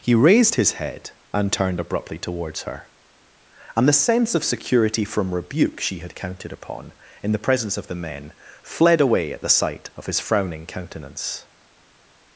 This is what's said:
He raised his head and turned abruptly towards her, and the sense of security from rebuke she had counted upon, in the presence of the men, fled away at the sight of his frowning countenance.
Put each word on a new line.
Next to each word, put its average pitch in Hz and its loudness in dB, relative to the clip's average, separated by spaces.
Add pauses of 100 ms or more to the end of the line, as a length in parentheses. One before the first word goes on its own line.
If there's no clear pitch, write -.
He 120 4
raised 180 6
his - 2
head - -8 (200)
and 101 0
turned 92 0
abruptly 82 -6
towards 85 -6
her, - -10 (840)
and 120 4
the 147 6
sense 233 2
of 160 0
security 110 2
from 95 -2
rebuke 135 0
she - -6
had 87 -10
counted 92 -8
upon, - -14 (280)
in 104 -2
the 107 -2
presence 117 0
of 98 -8
the 90 -4
men, 76 -8 (300)
fled 170 4
away 101 4
at 65 -8
the 85 -4
sight - 0
of - -12
his 92 -4
frowning 87 -2
countenance. 76 -10 (880)